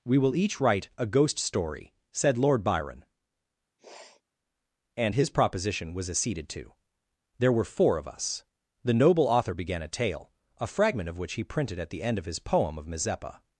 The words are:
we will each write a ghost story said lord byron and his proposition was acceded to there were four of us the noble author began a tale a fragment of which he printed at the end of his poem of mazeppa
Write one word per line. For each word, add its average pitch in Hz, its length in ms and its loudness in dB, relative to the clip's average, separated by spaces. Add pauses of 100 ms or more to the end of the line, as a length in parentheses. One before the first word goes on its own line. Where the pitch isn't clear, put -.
we 123 140 2
will 135 180 4
each 196 240 0
write 107 380 2
a 123 80 -2
ghost 135 320 4
story - 560 -4 (180)
said 139 240 0
lord 127 280 2
byron 82 420 -2 (1900)
and 110 180 0
his 160 160 2
proposition 92 640 -2
was 92 160 -6
acceded 82 420 -4
to 58 240 -12 (640)
there 127 120 4
were 113 140 2
four 131 320 2
of 71 100 -6
us - 380 -10 (400)
the 120 80 2
noble 147 340 6
author 117 280 0
began 87 280 -4
a 80 60 -10
tale 98 420 -4 (280)
a 120 100 -6
fragment 156 400 0
of 85 100 -8
which 87 140 -6
he 113 100 -6
printed 113 380 -4
at 82 100 -8
the 85 120 -8
end 113 160 -2
of 85 60 -8
his 85 140 -8
poem 80 400 -2
of 76 80 -12
mazeppa 82 540 -6 (180)